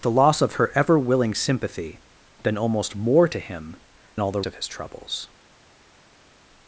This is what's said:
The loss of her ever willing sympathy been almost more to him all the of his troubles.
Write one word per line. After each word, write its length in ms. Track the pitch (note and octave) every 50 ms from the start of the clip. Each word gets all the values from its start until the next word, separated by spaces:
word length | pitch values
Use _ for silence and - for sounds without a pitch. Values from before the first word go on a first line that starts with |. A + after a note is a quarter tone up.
The 100 | - B2
loss 300 | A2+ B2+ C3+ D3+ D3+ -
of 120 | C#3 A2+ -
her 180 | - A#2+ - -
ever 240 | C#3 C#3+ - E3
willing 380 | D3+ C3 B2 C3 C3 A#2+ A2 G2+
sympathy 640 | - - - C3+ A2+ - G2 - - E2 D#2 - - _ _ _ _ _ _ _ _ -
been 140 | A2+ G#2+
almost 400 | G2+ A2+ A2+ A2+ G#2+ G2+ - -
more 320 | G2+ G#2+ A#2 C3 E3 F3 E3
to 100 | - -
him 380 | - - F#2+ D#2+ D#2 D#2+ C3 - _ _ _ _ _ _ _ -
all 120 | G#2 G2
the 100 | G2 G2+ G2
of 100 | G2+ -
his 100 | - -
troubles. 640 | - - - E2 - - - - - - - - - _ _ _ _ _ _ _ _ _ _ _ _ _ _ _ _ _ _ _ _ _ _ _ _ - _ _